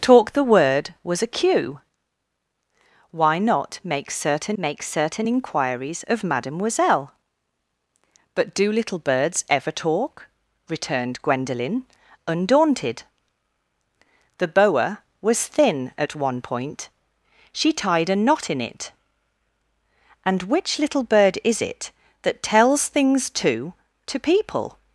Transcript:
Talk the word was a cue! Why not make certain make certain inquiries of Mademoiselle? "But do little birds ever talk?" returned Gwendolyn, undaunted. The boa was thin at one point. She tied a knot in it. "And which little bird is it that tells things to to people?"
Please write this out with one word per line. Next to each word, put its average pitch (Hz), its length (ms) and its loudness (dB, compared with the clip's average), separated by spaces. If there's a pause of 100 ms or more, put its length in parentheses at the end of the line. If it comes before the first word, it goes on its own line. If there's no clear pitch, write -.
Talk 240 300 8
the 285 120 0
word 156 600 2
was 175 180 -4
a 233 60 -4
cue! 185 520 -2 (1300)
Why 160 260 2
not 196 460 0
make 143 260 -6
certain 156 480 -2
make 156 240 -6
certain 160 460 -2
inquiries 143 800 -2
of 226 160 -2
Mademoiselle? 160 920 -2 (1200)
"But 185 180 -2
do 202 160 2
little 214 300 -4
birds 139 480 0
ever 156 240 0
talk?" 175 560 -4 (400)
returned 127 540 -4
Gwendolyn, 131 640 -2 (420)
undaunted. 185 760 2 (1400)
The 180 80 -2
boa 185 560 2 (180)
was 220 280 -2
thin 156 500 0
at 151 160 -4
one 131 260 -4
point. 127 480 -8 (640)
She 311 220 0
tied 170 360 0
a 190 60 0
knot 233 340 0
in 139 120 -4
it. - 320 -10 (1300)
"And 190 200 0
which 285 340 -2
little 294 240 -2
bird 208 400 4
is 226 180 0
it - 300 -8 (320)
that - 220 -4
tells 247 420 4
things 269 440 0
to 139 440 -2 (320)
to - 140 -6
people?" - 580 -2 (160)